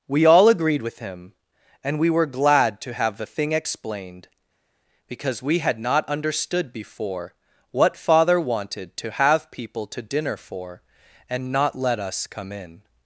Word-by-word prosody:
We 145 +4 +3
all 175 +7 +10
agreed 160 -8 +2
with 115 - -8
him, 90 0 -11 0.5
and 145 +2 -2
we 165 +2 +3
were 165 0 +3
glad 140 -6 +3
to 125 - -8
have 110 -4 -1
the 110 - -6
thing 150 +7 -4
explained, 100 - -5 0.8
because 125 -2 -5
we 155 +6 +1
had 155 -8 -1
not 125 +7 0
understood 150 +1 -2
before 95 -5 -8 0.4
what - - +3
Father 165 +2 +4
wanted 100 - -5
to 115 - -6
have 155 +6 +3
people 115 -2 -8
to 125 - -9
dinner 145 +6 -3
for 90 -1 -12 0.5
and 130 +1 -5
not 140 +2 +1
let 125 -4 -1
us 95 -2 -4
come 100 -1 -11
in. 90 -5 -13
130 Hz, 160 wpm, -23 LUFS, 105-155 Hz, 0.8 s, all